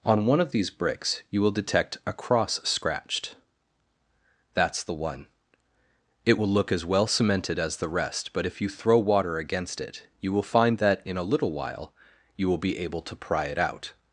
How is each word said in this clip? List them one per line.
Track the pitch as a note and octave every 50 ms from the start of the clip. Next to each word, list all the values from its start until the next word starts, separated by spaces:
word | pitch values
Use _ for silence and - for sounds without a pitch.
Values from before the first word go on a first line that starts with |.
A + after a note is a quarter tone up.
| _
On | A#2 A2 G#2+ G#2+
one | A#2 C#3 D#3+
of | F3 -
these | - A2+ F#2 -
bricks | - _ E2+ E2 - - - - - - - _
you | - G2+
will | G2+ G#2
detect | G2+ G#2+ G2 - - F2 - - - - _
a | - -
cross | - - - B2 A#2 G#2+ - - - -
scratched. | - - - - E2 D2+ - _ - - - - - - _ _ _ _ _ _ _ _ _ _ _ _ _ _ _ _ _ _ _ _ _ _ _ _
That's | F#2 F2 E2 - - -
the | - F2
one. | D#2 D#2 D#2+ C#2 C2 C#2 _ _ _ _ _ _ _ _ _ _ _ _ _ _ _ _ _ _ _ _
It | A#2 A#2
will | G#2+ G#2+
look | G2 G2+ G2+ G2 -
as | G2 F2 E2
well | E2+ F#2 F#2+ G#2+
cemented | A2 - - A#2 G#2 G2+ F#2+ - - E2 E2+
as | E2 D#2+ -
the | - - D#2+
rest, | E2 F2 D#2 - - - - - -
but | F2+ E2+
if | F2 - -
you | G#2 G2
throw | - - - A2+ A#2
water | A#2 G#2 G2+ G#2 G2+ F#2 F2 E2
against | D#2+ D#2 C#2 - F#2 F2+ - - -
it, | - - - - - _ _ _
you | - F#2+
will | G2 G2+ G2+
find | - - A#2+ A#2 A#2 A#2
that | G#2 G#2 G2+ G2 - -
in | F#2 F2+
a | F#2 F2
little | F#2+ C3 D3+ C3 F#2+
while | D#2 C#2+ C2+ B1+ - - D#2+ - _ _ - _ _ _ _ _ _
you | - F#2+
will | F2+ F2+
be | D#2+ G2 F#2 - -
able | F2+ D#2+ D#2+ E2
to | - - -
pry | - - - E2 D#2 D2+
it | C#2+ C#2+
out. | E2+ E2+ - - - - - - _ _ _